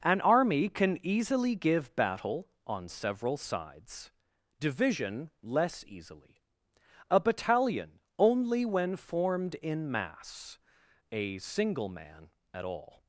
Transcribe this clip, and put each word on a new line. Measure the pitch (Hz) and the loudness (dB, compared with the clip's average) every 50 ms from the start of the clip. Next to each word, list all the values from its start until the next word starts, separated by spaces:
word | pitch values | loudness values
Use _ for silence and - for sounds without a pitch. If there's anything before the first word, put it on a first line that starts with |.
| - | 4
An | 170 185 196 | 4 2 4
army | - 185 226 254 269 233 156 139 180 | 6 6 6 6 6 4 4 2 2
can | 202 - - 196 190 180 - - | 0 2 2 2 2 2 0 -2
easily | 175 196 226 226 - 269 254 247 247 233 | -2 0 0 0 0 0 0 2 0 -2
give | 185 - 160 160 170 143 - _ | 0 2 2 2 2 0 -4 _
battle | - 113 98 95 95 - 101 113 165 190 _ _ _ _ | 0 0 0 0 -4 -4 -4 -4 -4 -6 _ _ _ _
on | - 110 95 90 | -6 -6 -6 -6
several | 85 - - - 104 101 95 117 120 143 | -10 -12 -6 -4 -4 -4 -2 -2 -2 -2
sides, | 139 - - - 87 80 76 67 76 - - - - - - _ _ _ _ _ _ _ _ _ _ | -4 -4 -6 -6 -6 -6 -10 -14 -18 -18 -18 -18 -18 -18 -20 _ _ _ _ _ _ _ _ _ _
division | 151 156 131 143 247 269 208 - 117 98 101 123 160 156 _ _ - | -4 -4 0 2 2 2 2 0 -2 -4 -4 -6 -8 -10 _ _ -10
less | 110 123 147 170 170 - - - | -2 0 0 0 0 -2 -12 -16
easily, | - 101 90 78 - 80 76 - _ _ _ _ _ _ _ _ _ _ _ _ _ - - - _ | -14 -14 -16 -14 -16 -18 -20 -20 _ _ _ _ _ _ _ _ _ _ _ _ _ -20 -20 -2 _
a | 180 196 | 2 4
battalion | - 226 220 - - - 240 247 262 254 175 104 85 - - _ _ _ _ | 4 4 0 2 2 2 4 4 4 2 0 -2 -4 -8 -14 _ _ _ _
only | - 190 220 247 247 247 233 240 240 240 | 6 6 6 6 4 0 0 0 0 0
when | 226 196 180 180 180 190 | 2 2 2 2 0 -2
formed | 185 - - - 170 180 185 185 180 185 180 156 | -6 -6 -4 0 0 2 2 0 0 -2 -4 -6
in | - - 160 156 156 160 143 | -6 -4 -4 -4 -4 -2 -2
mass, | 123 110 95 80 - - - - - - - - - _ _ _ _ _ _ _ _ _ _ _ | -2 -2 -2 -4 -8 -14 -18 -16 -16 -16 -16 -18 -18 _ _ _ _ _ _ _ _ _ _ _
a | 113 107 101 101 95 | -4 -4 -4 -4 -4
single | 95 - - - - 214 220 190 139 107 | -8 -10 -6 -2 0 0 0 0 -2 -4
man | 95 92 80 78 76 78 78 80 78 _ _ _ _ | -6 -6 -10 -14 -16 -18 -20 -20 -20 _ _ _ _
at | - 92 92 | -10 -6 -6
all. | 92 90 76 67 - - _ _ | -6 -6 -8 -10 -14 -20 _ _